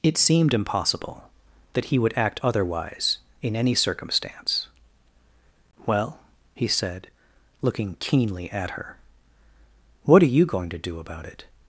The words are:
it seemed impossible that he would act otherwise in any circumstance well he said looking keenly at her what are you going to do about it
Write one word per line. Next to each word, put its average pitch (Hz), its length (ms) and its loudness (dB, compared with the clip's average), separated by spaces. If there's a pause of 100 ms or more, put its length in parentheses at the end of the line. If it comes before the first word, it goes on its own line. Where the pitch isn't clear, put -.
it 156 140 4
seemed 160 380 4
impossible - 720 -4 (440)
that 120 120 0
he 135 140 0
would 113 180 2
act 110 240 0
otherwise 90 760 -2 (240)
in 110 140 -4
any 120 180 0
circumstance - 960 -4 (1160)
well 110 360 -2 (340)
he 113 140 -2
said 92 400 -6 (520)
looking 107 380 -2
keenly 98 500 0
at 95 220 -6
her - 260 -12 (1040)
what 175 200 8
are 123 100 2
you 165 120 6
going 90 240 -4
to 85 80 -8
do 82 220 -8
about 80 260 -12
it - 180 -16 (240)